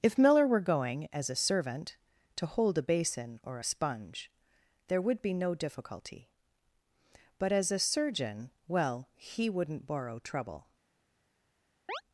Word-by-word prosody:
If 225 -1 +4
Miller 285 +2 +9
were 230 -4 +5
going 150 -6 0
as 145 -3 -3
a 130 - -5
servant, 175 -4 0 0.4
to 175 - -3
hold 200 -1 +2
a - - +1
basin 135 -9 -1
or 130 -1 -9
a 120 - -11
sponge, 115 - -3 0.6
there 185 0 +1
would 240 +3 0
be 200 -2 -1
no 180 -1 -1
difficulty; 155 -4 -9 1.1
but 190 0 0
as 195 -2 +3
a 195 -1 0
surgeon 130 - 0 0.2
well, 130 -8 -1
he 230 0 -3
wouldn't 175 -7 -4
borrow 125 -6 -6
trouble. - - -8
170 Hz, 140 wpm, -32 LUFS, 130-195 Hz, 1.1 s, Miller